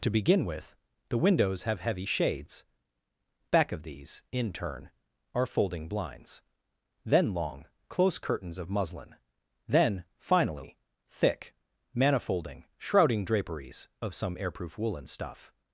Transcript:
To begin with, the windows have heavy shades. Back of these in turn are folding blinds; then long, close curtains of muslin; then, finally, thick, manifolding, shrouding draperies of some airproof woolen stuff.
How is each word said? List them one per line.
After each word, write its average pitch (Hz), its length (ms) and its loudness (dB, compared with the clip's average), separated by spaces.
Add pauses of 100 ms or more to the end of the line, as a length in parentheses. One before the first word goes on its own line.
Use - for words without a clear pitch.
To - 80 0
begin 113 360 4
with, 78 300 -6 (340)
the 123 80 0
windows 117 460 4
have 110 160 -2
heavy 98 260 -2
shades. 82 600 -2 (840)
Back 160 200 4
of 80 120 -6
these 71 480 -10
in 123 200 -2
turn 76 380 -6 (460)
are 123 100 2
folding 85 460 0
blinds; 85 520 -6 (600)
then 123 300 4
long, 73 320 -4 (240)
close 180 280 2
curtains 90 400 -4
of 87 120 -6
muslin; 87 460 -4 (520)
then, 113 380 2 (100)
finally, 95 600 0 (280)
thick, - 480 -2 (400)
manifolding, 98 680 0 (140)
shrouding 127 480 2
draperies 82 640 -4 (100)
of 101 140 -6
some 90 240 -2
airproof 90 400 -6
woolen 101 280 -2
stuff. - 460 -8 (220)